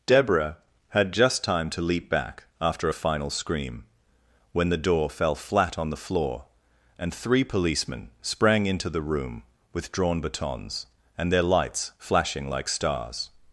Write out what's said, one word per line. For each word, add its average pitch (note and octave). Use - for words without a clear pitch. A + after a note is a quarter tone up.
Deborah F#2
had G2+
just A2+
time E2
to F2+
leap E2+
back C#2
after E2
a D#2
final D2
scream C2+
when F2
the F2
door D#2
fell D#2
flat G2
on D#2
the D2+
floor, C#2+
and F2
three B2+
policemen D2+
sprang G#2+
into F#2
the D#2+
room C2+
with -
drawn F2
batons C2+
and F2
their F2+
lights F2
flashing D2
like C2+
stars. B1+